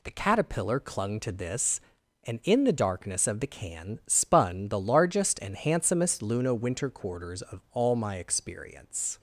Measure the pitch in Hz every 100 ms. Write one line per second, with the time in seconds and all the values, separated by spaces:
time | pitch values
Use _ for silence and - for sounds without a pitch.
0 | - - 196 220 175 - 95 131 - -
1 | 101 107 - 95 87 110 - - _ _
2 | _ _ - 117 - 240 269 151 98 90
3 | 101 92 - 107 135 - 92 82 90 113
4 | - - - 170 95 92 104 104 95 139
5 | 180 202 190 - 98 98 147 170 - 175
6 | 175 - 104 120 127 117 123 127 139 -
7 | 98 87 87 90 - 95 _ 123 120 120
8 | 104 95 - - - 87 - - - -
9 | - -